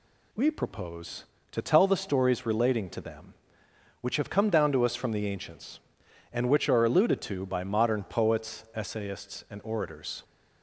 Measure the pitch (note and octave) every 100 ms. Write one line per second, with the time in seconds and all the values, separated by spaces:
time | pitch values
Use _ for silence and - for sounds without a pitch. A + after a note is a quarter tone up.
0 | _ _ _ - D4 D4+ - - F2+ E2+
1 | E2+ - - _ _ - - D3+ F#3+ F#3
2 | - C3+ B2+ B2 A2+ A2 B2 A#2 F#2 -
3 | E2 D2 F2 - _ _ _ _ _ _
4 | B2 - C#3 F#3+ G#3+ E3+ D3+ C3+ A#2+ -
5 | A#2+ G#2+ G#2 G2 - E2 - - _ _
6 | _ - _ A#2+ B2 D3 - B2 A#2 D3
7 | A3 C#3 - F#2+ F#2 F#2 F#2 G#2 A#2 G#2+
8 | G2 - A2 A2+ - - - A2 G#2+ A2
9 | G2+ G2 - - - G#2 A2 A2 E2+ D2+
10 | - - - _ _ _